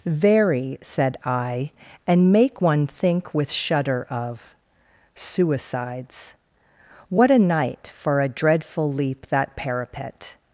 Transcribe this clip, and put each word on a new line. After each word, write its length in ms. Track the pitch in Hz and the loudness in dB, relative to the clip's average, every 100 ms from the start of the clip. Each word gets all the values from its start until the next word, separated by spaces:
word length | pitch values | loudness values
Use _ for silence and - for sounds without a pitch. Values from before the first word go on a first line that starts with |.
Very," 720 | 175 151 202 220 208 127 131 135 | -4 0 2 4 2 0 -4 -10
said 360 | - - 135 - | -8 -2 -2 -2
I," 480 | 127 123 123 123 147 _ - - - | -4 -4 -4 -6 -8 _ -20 -10 2
and 240 | 180 180 | 4 6
make 340 | 208 262 - | 6 4 2
one 260 | 175 147 143 | 0 2 0
think 460 | - 185 175 - | 0 0 0 -2
with 180 | 151 143 | -4 -4
shudder 540 | - - 151 135 123 - | -6 -2 -2 0 -4 -4
of 320 | 123 120 117 - _ _ _ _ _ _ | -8 -8 -10 -18 _ _ _ _ _ _
Suicides. 1200 | - - - 175 139 - 123 123 123 127 - - _ _ _ _ _ _ - _ | -16 -8 -2 0 0 -4 -8 -8 -10 -14 -20 -20 _ _ _ _ _ _ -20 _
What 220 | 190 247 | 2 4
a 80 | 262 | 6
night 540 | 185 160 131 - - | 4 2 -2 -6 -18
for 260 | - 156 143 | -6 -2 0
a 80 | 139 | 0
dreadful 640 | 123 156 160 - - 151 | 0 2 2 -2 -4 -4
leap 340 | 139 135 131 - | -2 -4 -6 -4
that 280 | 139 139 | -2 -2
parapet 800 | - 139 123 123 - 131 _ - - _ | -6 -6 -6 -8 -12 -14 _ -20 -20 _